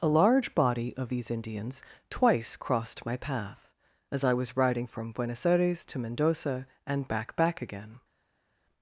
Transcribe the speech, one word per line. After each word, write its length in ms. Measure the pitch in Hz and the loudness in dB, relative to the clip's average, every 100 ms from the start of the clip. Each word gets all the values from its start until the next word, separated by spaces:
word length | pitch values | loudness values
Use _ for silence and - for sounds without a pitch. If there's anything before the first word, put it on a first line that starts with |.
A 40 | 147 | 6
large 480 | 156 202 262 - | 6 6 6 2
body 420 | - 131 120 120 - | 2 4 2 -4 -4
of 140 | 123 | -4
these 200 | 123 117 | -4 -2
Indians 540 | 117 110 107 110 - - - _ | -4 -4 -6 -6 -8 -18 -20 _
twice 460 | - 247 131 113 - | 2 4 4 -2 -8
crossed 500 | - 123 117 - 120 | -2 -2 -2 -8 -6
my 120 | 123 | -4
path, 500 | 143 131 98 - _ _ _ _ _ | -2 -4 -4 -12 _ _ _ _ _
as 120 | 135 | 0
I 80 | 127 | 2
was 240 | 123 123 | 2 0
riding 300 | - 127 120 | 2 2 2
from 260 | 123 - 113 | -4 -6 -8
Buenos 320 | 113 120 120 | -4 -4 -2
Aires 440 | 170 175 180 175 - | 2 4 2 -2 -6
to 100 | 139 | -6
Mendoza 720 | 117 117 151 160 143 131 135 _ | -4 0 0 0 -2 -4 -8 _
and 220 | - 139 131 | -4 -4 -2
back 280 | 110 113 | -4 -4
back 280 | - 165 - | 0 0 0
again. 360 | - 101 107 120 _ _ _ _ _ _ _ _ | -8 -8 -12 -18 _ _ _ _ _ _ _ _